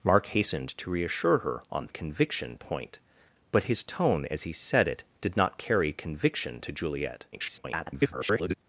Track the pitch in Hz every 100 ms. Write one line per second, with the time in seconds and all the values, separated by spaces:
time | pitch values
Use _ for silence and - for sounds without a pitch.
0 | 92 98 - 104 104 76 65 - - 90
1 | 85 - 170 151 73 60 - 73 - -
2 | 78 76 156 - 64 60 - 73 58 -
3 | _ _ _ _ _ 107 - 113 - -
4 | 170 82 69 78 85 80 - 131 87 64
5 | - _ 101 95 92 - - 107 76 -
6 | 82 73 143 - - 60 - 73 82 71
7 | 69 62 - - - - - 85 - 67
8 | - - - 107 85 -